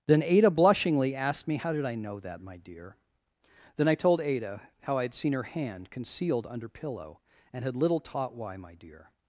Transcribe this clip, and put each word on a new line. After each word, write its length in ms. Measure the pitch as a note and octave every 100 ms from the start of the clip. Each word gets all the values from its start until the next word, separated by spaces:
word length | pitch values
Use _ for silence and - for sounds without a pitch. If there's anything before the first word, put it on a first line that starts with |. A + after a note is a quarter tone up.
| -
Then 160 | D3+
Ada 260 | D#3+ F#3 G#3+
blushingly 640 | D#3+ F3+ G3+ F3+ D3 C3
asked 320 | C3+ C3+ C#3+ -
me 100 | D3+
how 160 | E3+
did 140 | D3+ C3+
I 100 | A2+
know 240 | G#2+ G2+
that, 220 | F#2+ F2
my 160 | F#2+ F2+
dear. 380 | F2 E2+ F2+ - _ _ _ _ _ _ - -
Then 120 | D3+
I 80 | D#3
told 260 | F3+ E3+
Ada 400 | D3 C3 G#2+ G2+ - _
how 160 | - C3+
I 60 |
had 100 | B2
seen 200 | - D3+
her 100 | C3+
hand 460 | A#2+ D#3+ C3 F#2+ F#2
concealed 580 | C3 A#2 - F3 B2 A#2
under 200 | A#2+ A#2
pillow 520 | - D3+ G#2+ D#2 D#2 _ _ _
and 100 | B2+
had 120 | C3 B2+
little 240 | E3 E3
taught 340 | - C#3+ B2+
why, 240 | A#2+ G#2+ F#2+
my 160 | F2
dear. 380 | E2+ E2+ D#2 D#2+ _